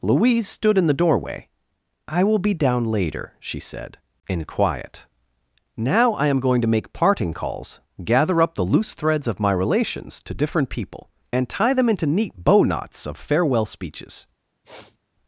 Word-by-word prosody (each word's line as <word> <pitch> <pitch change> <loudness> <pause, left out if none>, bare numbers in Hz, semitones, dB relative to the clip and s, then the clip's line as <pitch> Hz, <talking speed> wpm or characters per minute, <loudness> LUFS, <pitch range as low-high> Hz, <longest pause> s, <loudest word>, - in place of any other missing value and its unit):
Louise 230 -2 +3
stood 215 -1 +2
in 180 -3 +4
the 145 - +4
doorway." 160 +1 0 0.6
I 175 +4 +1
will 215 +2 +3
be 205 +2 +1
down 125 -8 +1
later," 100 -8 -3
she - - -6
said;" - - -9 0.3
in 85 -4 -3
quiet - - -3 0.7
now 220 - +3
I 150 -7 0
am 140 -2 +2
going 125 -1 +2
to 115 - 0
make 110 -1 0
parting 195 - +1
calls - - -7 0.2
gather 150 - +3
up 165 0 +2
the 95 - -1
loose 210 - +2
threads 155 -3 -1
of 110 -6 -3
my 100 -1 +2
relations 95 -1 -1
to - - -8
different - - -1
people, - - -9 0.2
and 125 0 0
tie 235 - +1
them 255 -3 +2
into 195 -7 0
neat 185 +8 0
bow 85 - +5
knots - - -2
of - - -8
farewell 145 -8 +1
speeches." - - -7
150 Hz, 170 wpm, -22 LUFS, -, 0.7 s, bow